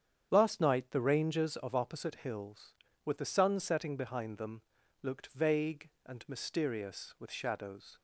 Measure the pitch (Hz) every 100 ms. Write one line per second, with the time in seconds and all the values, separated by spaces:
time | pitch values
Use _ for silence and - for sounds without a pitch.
0 | _ _ _ 185 220 - 156 131 - 139
1 | 123 151 160 156 160 - 127 127 120 156
2 | 165 - 135 107 101 107 - _ _ _
3 | - 143 - - 190 196 - 160 151 139
4 | 123 127 110 104 110 110 _ _ _ _
5 | 135 131 - 131 156 151 156 151 - _
6 | - 123 - 131 - 170 147 113 101 -
7 | - - 117 - 127 107 101 98 - -